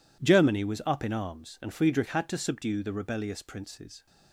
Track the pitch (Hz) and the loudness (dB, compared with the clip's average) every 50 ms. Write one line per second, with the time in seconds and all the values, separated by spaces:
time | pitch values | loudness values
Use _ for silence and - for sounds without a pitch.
0 | _ _ _ _ 135 151 185 196 160 127 104 101 101 101 107 107 - 160 143 139 | _ _ _ _ 6 8 8 8 8 6 4 2 0 -2 -4 -4 -2 -4 -4 -2
1 | - 107 110 110 101 90 80 80 80 - - _ - - - - 160 160 135 139 | -2 -4 -2 -2 -4 -6 -8 -12 -16 -20 -16 _ -12 -12 -2 2 2 4 4 2
2 | 127 - - 160 165 - - 170 - - 139 - - 113 104 101 101 107 98 104 | -2 0 -2 -4 -2 -2 -6 -4 -4 -4 -4 -2 -2 -2 -2 -2 -2 -4 -4 -6
3 | 101 - 117 110 107 104 98 - - - - 98 98 - - - - - - - | -4 -4 -4 -4 -4 -6 -6 -8 -12 -12 -12 -12 -12 -12 -14 -18 -18 -18 -18 -20
4 | _ _ _ _ _ _ | _ _ _ _ _ _